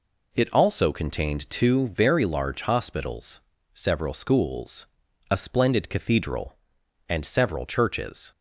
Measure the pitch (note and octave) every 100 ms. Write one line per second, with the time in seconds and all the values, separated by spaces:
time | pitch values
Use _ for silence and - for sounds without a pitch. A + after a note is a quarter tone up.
0 | _ _ _ - A#2 B2 G3 - E2+ -
1 | D2+ - D2+ D2 - - B2 B2+ B2+ F2+
2 | A2+ E3 G2+ D2+ C#2 - - A#2+ - D#2
3 | C2 A1+ - - _ _ _ - - D#2+
4 | D2+ - - C3 D#2 B1+ A#1+ - - _
5 | _ _ _ F#2+ - B2 C3 A#2+ - -
6 | - A2+ D2 B1 - _ _ _ _ _
7 | - E2 - - B2 C#2+ B1 - A#2 -
8 | A1 - - _